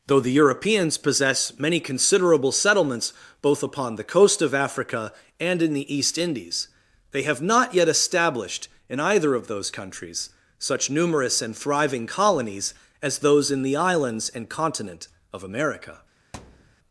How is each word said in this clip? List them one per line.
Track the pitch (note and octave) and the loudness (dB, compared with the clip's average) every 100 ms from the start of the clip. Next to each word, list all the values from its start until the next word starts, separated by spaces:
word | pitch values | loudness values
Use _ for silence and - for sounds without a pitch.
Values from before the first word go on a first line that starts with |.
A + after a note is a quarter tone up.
| - | 4
Though | C#3 | 2
the | B2 | 4
Europeans | C3+ D3 B2 G3 G#3+ E3 - | 4 4 4 0 2 0 0
possess | D3 C3 C3+ B2+ - - | 0 2 2 0 -4 -4
many | D3 E3+ | -2 -2
considerable | - C3 - G3 F3+ D#3 C3 | -2 -2 2 4 4 4 2
settlements | - G3+ G3+ D3+ A#2 - - - _ | 0 2 2 2 -2 -8 -10 -20 _
both | C#3+ C#3+ | 0 0
upon | C#3 C#3+ B2+ | -2 -6 -6
the | G#2+ | -6
coast | - F3 G3+ - | 0 6 6 6
of | D3+ | 0
Africa | C#3 C3+ - A#2+ A#2+ G#2+ - _ _ | 2 0 -2 -4 -6 -6 -12 _ _
and | E3+ F3+ | -2 0
in | E3 | 0
the | C#3+ C#3+ | -2 -4
East | C#3+ B2+ - | -2 -2 -2
Indies, | F3 B2+ E2+ - - _ _ _ _ | -4 -4 -6 -8 -8 _ _ _ _
they | C#3 | -4
have | C3+ C#3+ | -2 -2
not | E3+ A#3 A#3+ | 2 2 2
yet | F3+ E3 | 2 4
established, | C#3+ - F3 E3+ B2 F#2 - - _ _ | 2 0 2 0 0 -8 -10 -12 _ _
in | C3 | -4
either | E3 G#3 D#3 | 0 2 2
of | B2 G2 | 0 -2
those | G2+ F#2+ | -6 -6
countries, | - F#2+ - E2+ F2 - _ _ _ | -10 -12 -14 -12 -12 -12 _ _ _
such | - C3 - | -6 -4 -2
numerous | C#3+ E3+ D#3 B2 - | 0 0 0 0 -2
and | A#2 | -4
thriving | A2 C#3+ C#3+ D3 C3 A2+ | -6 -2 0 0 -2 -6
colonies | - G#3 E3 A2+ G2 - - _ _ | 2 2 2 -2 -6 -8 -10 _ _
as | C#3+ - | -6 0
those | D3 D3 C#3 | 4 4 2
in | C3+ | -2
the | C3+ C#3 | -2 0
islands | F#3 F3 C3 A2 - | 2 2 0 -4 -6
and | A#2+ G#2+ | -8 -10
continent | - D#3 - G#2 E2+ - _ _ | -4 -2 -4 -10 -14 -20 _ _
of | G2 | -14
America. | F#2+ A2 D3+ F#2+ - D2+ _ _ _ - - _ _ _ _ | -10 -4 -4 -4 -14 -20 _ _ _ -20 -20 _ _ _ _